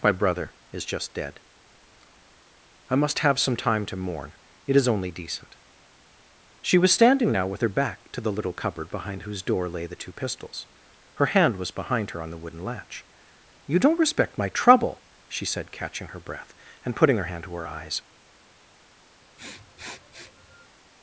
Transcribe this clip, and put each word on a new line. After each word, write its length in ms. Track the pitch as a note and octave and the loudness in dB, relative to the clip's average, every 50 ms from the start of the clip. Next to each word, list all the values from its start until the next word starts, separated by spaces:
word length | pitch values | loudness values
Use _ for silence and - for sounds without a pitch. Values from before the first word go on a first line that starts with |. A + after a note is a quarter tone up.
| - | 4
My 80 | G#2+ | 2
brother 420 | F#2+ F#2 G2+ F#2+ F2 F2 E2 - - - - - | 2 4 2 0 2 0 -6 -8 -10 -20 -20 -12
is 120 | - F2+ - | -10 -10 -8
just 300 | - G2 F2 - - - | -6 -6 -6 -8 -8 -8
dead. 260 | - D2+ C#2+ - - _ _ _ _ _ _ - - - _ - - - - - - _ - - _ _ _ _ _ _ - - _ _ - | -8 -8 -8 -10 -16 _ _ _ _ _ _ -20 -20 -20 _ -20 -20 -20 -20 -20 -20 _ -20 -20 _ _ _ _ _ _ -20 -20 _ _ 0
I 60 | C3 | 2
must 240 | C#3 D3 C#3+ - - | 4 4 2 0 2
have 180 | - D3 C3+ | 2 2 4
some 180 | - - C3+ B2 | 4 2 0 0
time 300 | - - B2 A2 G#2+ G#2 | 0 2 2 2 2 0
to 100 | - F#2+ | -2 -4
mourn. 380 | F#2 F#2 F#2 E2+ D2+ C#2 C#2+ - - - - - - _ | -4 -4 -4 -4 -4 -6 -10 -14 -20 -20 -20 -20 -12 _
It 100 | - C3+ | 4 4
is 120 | C#3 B2 | 4 6
only 240 | B2 A2 G2 F#2 F#2 | 4 0 0 -2 -4
decent." 440 | E2+ - E2+ - - - - - - - - - - - - _ _ _ - - - - - _ - - - - - - | -6 -8 -10 -10 -10 -12 -12 -20 -20 -20 -20 -20 -20 -20 -20 _ _ _ -20 -20 -20 -20 -20 _ -20 -20 -20 -20 -20 -10
She 200 | - - - F3 | -2 2 4 4
was 120 | F3 E3+ | 6 4
standing 420 | - - A3+ A#3+ C#4 C4 C4 D#3+ | 6 6 6 6 6 6 4 2
now 160 | A2+ F#2+ F#2 | 2 2 0
with 140 | F#2+ F#2+ - | 0 0 0
her 140 | A#2+ G#2+ F#2+ | 0 0 2
back 340 | C#3 C#3 A#2 F#2+ - - - - | 0 -2 -2 -4 -10 -16 -12 -10
to 80 | B2+ | -4
the 100 | G#2+ A2 | -2 -2
little 220 | G2+ G#2 - F#2 F2 | -2 0 -2 -4 -4
cupboard 360 | - - G#2 F#2 - D#2+ E2+ | -2 -4 -4 -4 -4 -8 -6
behind 340 | - F#2+ - G#2 G2 F2+ E2+ | -8 -8 -6 -6 -8 -8 -8
whose 200 | G#2 G#2 F#2+ - | -8 -10 -6 -2
door 260 | - A2 F#2 F2+ F2 | -2 0 0 0 -2
lay 180 | E2+ E2+ E2+ | -4 -6 -6
the 100 | E2 F2 | -6 -8
two 160 | - - - - | -12 -12 -14 -8
pistols. 540 | - C3 B2+ - - - - - - - - - - - - - - - - - | -8 -8 -8 -6 -10 -12 -12 -12 -14 -16 -16 -20 -20 -20 -20 -20 -20 -20 -20 0
Her 120 | - C#3+ | 0 0
hand 300 | - - G3+ F3+ C3+ G#2 | 4 4 4 4 4 2
was 140 | F#2 A#2 - | 0 -6 -6
behind 400 | - - F#2 - B2+ A#2 G#2 F#2 | -6 -8 -4 -2 -2 -2 -2 -4
her 100 | - E2+ | -6 -8
on 100 | E2 E2 | -8 -8
the 60 | E2 | -8
wooden 260 | E2 E2 E2 - E2 F2+ | -8 -10 -10 -10 -8 -8
latch. 420 | A2+ B2 G#2+ - - - - - - - - - - - - - - - - - | -8 -8 -8 -12 -14 -16 -18 -18 -20 -20 -20 -20 -20 -20 -20 -20 -20 -20 -18 -6
"You 100 | - D3 | 0 2
don't 220 | F3+ G#3+ D4 E4 E4+ | 4 4 4 6 4
respect 400 | D#4+ - - - A#2+ - - - | 2 2 4 0 0 0 0 -2
my 80 | G2+ G2 | -2 -2
trouble!" 540 | - - - - - - F#2+ F2+ - - - - - - - | -2 4 8 8 8 8 6 -2 -4 -8 -18 -20 -20 -20 -18
she 180 | - - - G2+ | -12 -8 -6 -6
said, 280 | - - F#2 E2 - - | -4 -4 -6 -8 -8 -8
catching 360 | - F#2+ E2 - - F#2 E2+ | -10 -10 -8 -8 -10 -10 -10
her 100 | - F2+ | -12 -12
breath, 340 | E2+ - D2+ - - - - - - - - - - | -10 -10 -10 -10 -12 -16 -20 -20 -20 -20 -20 -10 -8
and 100 | B2 A#2+ | -8 2
putting 220 | - E3 D3 B2 | 4 4 4 4
her 140 | G#2 E2+ E2 | 2 0 -4
hand 160 | E2+ E2+ E2 | -6 -8 -8
to 100 | F2+ F2 | -8 -8
her 140 | E2+ E2 | -8 -8
eyes. 340 | D#2+ D#2+ D#2 D2+ D#2+ - - - - - - - - - - - - - - - - - - - - - - - _ - _ _ _ - - - - - - - - - - - - - - - - - - - - - - - - - - - - - - - - - - | -8 -10 -10 -10 -10 -10 -10 -10 -14 -20 -20 -20 -20 -20 -20 -20 -20 -20 -20 -20 -20 -20 -20 -20 -20 -20 -20 -20 _ -20 _ _ _ -20 -18 -18 -18 -16 -18 -20 -20 -20 -16 -16 -16 -16 -16 -20 -20 -20 -20 -20 -20 -20 -20 -20 -20 -20 -20 -20 -20 -20 -20 -20 -20 -20 -20